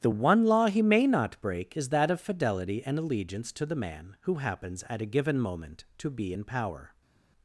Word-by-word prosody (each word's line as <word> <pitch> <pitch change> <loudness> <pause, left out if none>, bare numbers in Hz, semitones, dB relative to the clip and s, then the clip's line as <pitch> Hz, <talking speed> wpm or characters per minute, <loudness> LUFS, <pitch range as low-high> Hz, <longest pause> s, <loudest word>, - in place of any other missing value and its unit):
The 120 - +3
one 175 - +5
law 225 +1 +6
he 220 +2 +3
may 215 +4 +6
not 250 -5 +1
break 90 - -5
is 145 -5 -3
that 150 +1 +4
of 180 0 -1
fidelity 110 - -2
and 140 +2 -2
allegiance 110 - -4
to 150 +5 -4
the 170 +2 -4
man 95 - -8
who 185 0 -1
happens 95 - -6
at 115 -2 -6
a - - -3
given 140 +4 +1
moment 85 -8 -6
to 155 - -4
be 110 -10 -6
in 95 +3 -6
power. 105 - -6
120 Hz, 210 wpm, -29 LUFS, 100-160 Hz, -, law